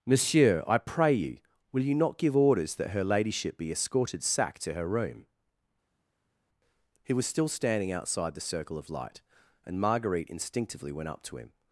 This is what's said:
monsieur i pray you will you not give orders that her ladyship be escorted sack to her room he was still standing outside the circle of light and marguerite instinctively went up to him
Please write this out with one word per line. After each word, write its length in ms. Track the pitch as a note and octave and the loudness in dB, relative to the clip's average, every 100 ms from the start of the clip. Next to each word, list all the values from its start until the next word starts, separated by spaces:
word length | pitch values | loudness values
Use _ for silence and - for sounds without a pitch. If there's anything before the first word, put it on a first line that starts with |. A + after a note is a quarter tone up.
monsieur 580 | - C3 - D#3 B2+ E2 - | 4 2 6 6 6 6 2
i 100 | A2+ | 0
pray 360 | - - D#3 | 2 2 4
you 240 | B2+ C#2+ A#1 _ _ _ | 4 0 -6 _ _ _
will 120 | C3 | -2
you 100 | C3+ | 0
not 240 | D3 D#3+ - | 2 2 2
give 180 | D#3+ | 2
orders 400 | C#3 C#3+ A2 D#2 | 6 6 4 0
that 160 | - - | -4 -2
her 120 | G2 | -2
ladyship 540 | F#2+ G#2 G#2+ G#2 E2+ - | 2 2 0 -2 -6 -6
be 140 | D#2+ | -6
escorted 520 | D#2+ - C3 B2 E2+ | -4 -2 0 -2 -2
sack 360 | - - G2 - | -2 0 -2 -4
to 140 | - | -8
her 140 | D#2+ E2+ | -4 -2
room 400 | A2+ F#2+ A#1 - _ _ _ _ _ _ _ _ _ _ _ _ _ _ _ _ _ | -2 -4 -8 -20 _ _ _ _ _ _ _ _ _ _ _ _ _ _ _ _ _
he 100 | - | -2
was 140 | B2+ - | 0 0
still 220 | - D#3 | 0 -2
standing 420 | - B2 A2 F#2+ | 0 0 0 0
outside 440 | F2+ - - E2 | -4 -4 -4 -4
the 60 | D2+ | -6
circle 380 | - E2+ D#2 D#2+ | -6 -6 -6 -8
of 100 | D2 | -6
light 320 | D2 B1 - _ _ _ _ | -8 -8 -14 _ _ _ _
and 160 | - F#2 | -8 -2
marguerite 480 | G#2 A#2+ A2+ F2 D#2+ | 0 2 0 -2 -4
instinctively 600 | E2 - B2 A2+ C#2+ C#2+ | -8 -4 -4 -4 -6 -8
went 180 | D2 D#2 | -6 -8
up 140 | - | -10
to 120 | - B1 | -12 -14
him 160 | A1+ _ _ | -16 _ _